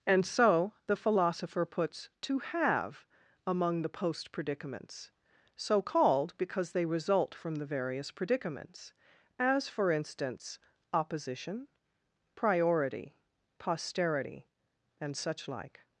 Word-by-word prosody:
And 190 -1 +6
so 200 -3 +5
the 205 - +4
Philosopher 175 -4 +2
puts 165 -1 -4
"to 275 -1 0
have" 335 +1 0 0.4
among 175 -2 +1
the 160 - -2
"post 165 -2 -4
predicaments," 145 -5 -7 0.4
so 210 -2 +2
called 180 - +4
because 185 -1 -2
they 175 -1 +1
result 165 +3 +2
from 165 -2 -6
the 150 0 -4
various 135 -1 -4
predicaments; 245 +8 -4 0.4
as, 265 +2 +3
for 195 -5 +1
instance, 150 -5 -4 0.4
opposition, 160 - -3 0.7
priority, 170 - +2 0.4
posterity, 165 -4 -2 0.5
and 145 -2 -6
such 160 +3 -4
like. - - -10
170 Hz, 110 wpm, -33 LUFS, 155-195 Hz, 0.7 s, And